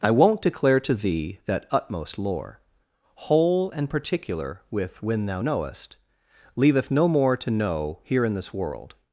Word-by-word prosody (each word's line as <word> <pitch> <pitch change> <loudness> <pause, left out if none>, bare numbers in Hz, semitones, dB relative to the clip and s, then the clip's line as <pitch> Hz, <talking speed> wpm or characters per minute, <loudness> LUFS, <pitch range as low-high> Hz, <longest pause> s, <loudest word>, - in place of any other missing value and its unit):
I 105 - +5
won't 195 - +6
declare 135 -7 +4
to 135 0 0
thee 95 -3 -3
that - - -3
utmost - - -3
lore, 100 -2 -5 0.6
Whole 175 +5 +3
and 145 -5 -4
particular, 145 - -4
with, 95 -1 -5
when 110 -1 -1
thou 95 -1 -4
knowest, - - -4 0.6
Leaveth 135 +1 +4
no 155 +6 +4
more 135 -5 +4
to 125 -1 -5
know 85 -8 -2
here 130 -2 +1
in 115 -2 +1
this 95 -2 -6
world. - - -7
125 Hz, 160 wpm, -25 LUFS, 100-150 Hz, 0.6 s, won't